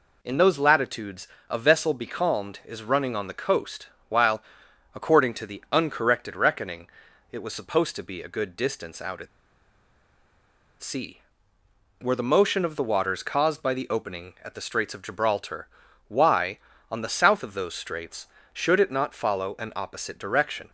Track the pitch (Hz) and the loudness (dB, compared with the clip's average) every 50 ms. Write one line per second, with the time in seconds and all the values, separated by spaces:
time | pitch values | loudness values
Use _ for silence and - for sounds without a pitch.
0 | _ _ _ _ _ 117 127 147 180 190 165 139 143 147 156 151 131 - - - | _ _ _ _ _ -4 2 4 6 4 4 4 6 6 6 6 4 -2 -4 -8
1 | 107 101 95 95 - _ - _ _ _ - 117 113 143 160 - - 165 143 120 | -8 -8 -10 -12 -16 _ -20 _ _ _ -6 2 6 6 6 6 4 -2 -2 -2
2 | 117 - - - 175 175 135 107 101 101 95 - - - 113 107 110 110 131 143 | -6 -8 -2 0 0 2 2 0 -2 -6 -10 -14 -12 -12 -12 -10 -2 0 0 0
3 | 139 127 117 104 101 92 92 - - - 190 147 - - - - - - _ _ | 2 -2 -4 -4 -4 -6 -8 -6 0 2 2 2 2 -4 -14 -16 -16 -20 _ _
4 | _ _ 107 117 120 113 110 110 _ - - - - _ _ _ _ _ _ - | _ _ 2 4 4 4 4 0 _ -20 -20 -20 -20 _ _ _ _ _ _ -10
5 | - - 160 151 131 120 113 - 110 98 104 - - _ - 156 165 147 - - | 2 6 6 8 8 6 -2 -6 -10 -10 -10 -14 -6 _ 0 2 2 0 -4 0
6 | 117 117 120 - _ 104 87 90 110 147 151 - 107 92 85 85 85 _ - - | 2 2 2 2 _ -12 -2 2 2 2 2 0 -8 -8 -8 -12 -14 _ -20 -20
7 | - - _ _ _ _ - 117 98 107 - - 95 - - 160 165 - - - | -20 -20 _ _ _ _ -12 -8 -8 -8 -10 -10 -12 0 0 0 0 0 -4 -10
8 | 90 - 92 87 82 85 - 113 107 95 87 - 117 139 - - - 82 80 - | -10 -8 -10 -10 -10 -8 -4 -4 -4 -4 -4 -4 -4 -4 -4 -6 -12 -14 -12 -10
9 | - 95 92 90 90 _ _ _ _ _ _ _ _ _ _ _ _ _ _ _ | -8 -8 -8 -10 -12 _ _ _ _ _ _ _ _ _ _ _ _ _ _ _
10 | _ _ _ _ _ _ _ _ _ _ _ _ _ _ _ _ - - - 131 | _ _ _ _ _ _ _ _ _ _ _ _ _ _ _ _ -12 -8 -8 -8
11 | 107 80 87 _ _ _ _ _ _ _ _ _ _ _ _ _ _ _ _ _ | -8 -8 -14 _ _ _ _ _ _ _ _ _ _ _ _ _ _ _ _ _
12 | 120 123 127 120 120 123 147 185 202 202 - 196 180 165 151 151 135 110 107 98 | -2 0 0 0 2 4 4 4 4 4 2 0 -2 -2 -2 -2 -2 2 2 2
13 | 95 95 92 - - - - 143 151 160 151 - - 131 131 127 127 - 110 110 | 2 0 -2 -4 -6 -2 0 2 2 2 0 -2 -2 -2 -2 -2 -2 -2 -2 -4
14 | 104 95 92 85 87 92 - _ - - _ 104 - - - 117 107 - - 101 | -2 -6 -12 -10 -12 -14 -18 _ -16 -14 _ -10 -12 -4 -2 -2 -2 -2 -6 -12
15 | 95 - 98 101 113 110 104 101 - - 78 82 - _ _ _ _ _ _ _ | -12 -12 -4 0 2 2 2 0 -4 -8 -10 -10 -12 _ _ _ _ _ _ _
16 | _ _ 104 123 156 165 131 90 90 92 104 _ _ _ _ _ _ _ 113 113 | _ _ 2 4 6 6 6 4 0 -2 -6 _ _ _ _ _ _ _ -8 -6
17 | 110 113 - - 180 185 214 - - 110 95 98 92 85 - - - - 82 85 | -6 -6 0 4 4 4 4 4 -4 -8 -6 -6 -6 -4 -6 -10 -8 -8 -8 -8
18 | 85 80 - - - _ _ - _ _ _ - - 165 180 196 196 - 135 135 | -8 -10 -14 -16 -18 _ _ -20 _ _ _ -4 2 2 4 4 4 2 2 -2
19 | 143 - - - - 110 101 95 95 95 - - 113 110 - 95 98 - - - | -2 -2 -4 -2 0 0 0 0 -2 -4 -6 -8 -10 -8 -6 -8 -8 -8 -8 -12
20 | - - 85 - - 98 110 139 147 - - - - - | -10 -10 -10 -10 -6 0 2 2 2 0 -4 -12 -12 -14